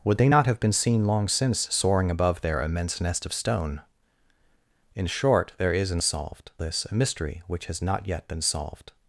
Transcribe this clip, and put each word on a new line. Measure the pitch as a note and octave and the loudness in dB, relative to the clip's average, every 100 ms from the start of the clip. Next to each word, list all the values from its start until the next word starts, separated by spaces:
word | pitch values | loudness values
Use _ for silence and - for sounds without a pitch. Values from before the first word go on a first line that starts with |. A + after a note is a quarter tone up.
Would | G#2 G#2 | 2 4
they | C#3 | 6
not | D3 B2+ | 6 4
have | A2+ | 2
been | G#2+ | 2
seen | - A#2 A#2 | 2 2 2
long | G#2 G#2+ G2+ | 2 2 0
since, | - C3+ G#2+ - | 0 0 0 -2
soaring | - F#2+ F#2+ F2+ | 0 2 4 2
above | E2+ F2+ E2+ | 2 2 2
their | E2 D2+ | -2 -2
immense | D#2 E2+ F2 - | -2 -2 -4 -2
nest | F2 E2+ | -4 -4
of | - | -6
stone? | - - G#2+ D#2 C#2+ - _ _ _ _ _ _ _ _ _ _ | -4 -2 -2 -2 -6 -12 _ _ _ _ _ _ _ _ _ _
In | - F2+ | -6 -4
short, | - C3+ G#2+ - - | 0 4 4 2 -2
there | F#2 | 0
is | F2+ F#2+ | 2 0
in | F2 | -2
solved | - D2+ C#2+ - - - | -2 -4 -8 -12 -20 -10
this | D#2+ - - | -6 -6 -4
a | |
mystery | G#2 C3 - D#2 E2+ F2 | -2 -2 -2 -8 -8 -8
which | F2 - | -8 -6
has | E2+ | -6
not | F2+ G2 F#2+ | -2 -4 -4
yet | E2 - | -6 -6
been | D#2+ | -4
solved." | - D#2+ D2+ - - _ | -4 -4 -6 -12 -20 _